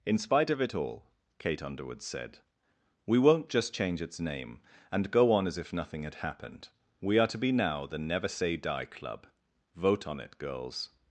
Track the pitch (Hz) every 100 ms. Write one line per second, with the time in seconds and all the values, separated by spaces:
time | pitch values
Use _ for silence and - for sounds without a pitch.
0 | - 107 - 135 156 139 131 92 65 57
1 | _ _ _ _ - 78 73 67 65 62
2 | - 67 60 - _ _ _ _ _ _
3 | - 120 139 160 160 120 - - 95 82
4 | 82 - 82 71 60 60 _ - _ 98
5 | 98 113 123 107 95 85 82 87 78 78
6 | 76 - 80 69 - - - _ _ _
7 | 98 107 110 113 127 127 90 73 71 78
8 | 78 90 95 - 87 82 80 69 64 -
9 | 64 55 - _ _ _ _ 87 92 101
10 | 80 73 57 - 71 65 64 - - _
11 | _